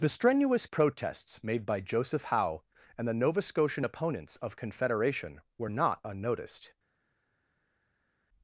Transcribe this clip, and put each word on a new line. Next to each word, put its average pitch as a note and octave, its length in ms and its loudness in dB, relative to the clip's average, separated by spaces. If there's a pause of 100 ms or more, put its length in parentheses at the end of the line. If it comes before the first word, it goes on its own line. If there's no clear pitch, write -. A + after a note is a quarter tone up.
The D#3 80 4
strenuous C4 560 4
protests - 800 0
made A2+ 220 0
by G2+ 160 0
Joseph B2 420 0
Howe F2+ 400 0 (340)
and A#2 80 -2
the A2+ 80 0
Nova D3+ 280 2
Scotian D3 440 0
opponents A#2+ 540 -4
of A2 180 -8
Confederation A2+ 880 -2 (160)
were A2 140 -4
not A#2+ 340 0
unnoticed. G2+ 720 -6 (1700)